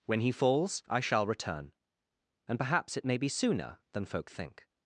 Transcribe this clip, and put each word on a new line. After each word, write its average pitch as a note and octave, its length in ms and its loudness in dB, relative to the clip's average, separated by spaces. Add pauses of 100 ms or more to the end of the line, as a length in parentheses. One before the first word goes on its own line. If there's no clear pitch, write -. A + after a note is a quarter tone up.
When A2 140 2
he B2 100 4
falls C#3 580 2
I B2 100 2
shall A2 280 2
return, D#2 460 -4 (760)
and A#2 100 0
perhaps C#3+ 400 -2
it - 80 -6
may B2+ 120 2
be C#3 120 0
sooner G#2+ 480 0 (160)
than G2+ 120 -2
folk E2+ 240 -6
think. - 380 -12 (180)